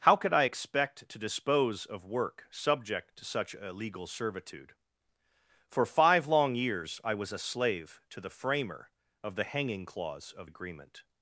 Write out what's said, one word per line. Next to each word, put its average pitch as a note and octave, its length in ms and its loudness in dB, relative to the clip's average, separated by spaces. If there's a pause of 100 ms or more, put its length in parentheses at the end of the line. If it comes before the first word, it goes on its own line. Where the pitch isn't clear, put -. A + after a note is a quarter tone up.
How F#3 140 10
could F#3+ 180 0
I D3+ 120 8
expect - 640 -2
to - 80 -14
dispose A2+ 640 0
of F#2 220 -10
work A2 440 -4
subject A#2 680 -2
to - 80 -16
such - 280 -4
a F#2+ 200 -10
legal G2 320 -8
servitude? F#2 680 -8 (960)
For B2+ 160 2
five D#3+ 420 6
long D3 300 4
years G#2 480 -2
I A2 100 0
was G2+ 200 -4
a F#2+ 40 -8
slave G#2 680 -4
to - 140 -14
the F#2 80 -8
framer B2+ 600 -4 (300)
of G2 140 -8
the G#2 80 0
hanging A#2+ 400 -2
clause D#2+ 480 -8
of F2 160 -14
agreement. D2+ 580 -12 (200)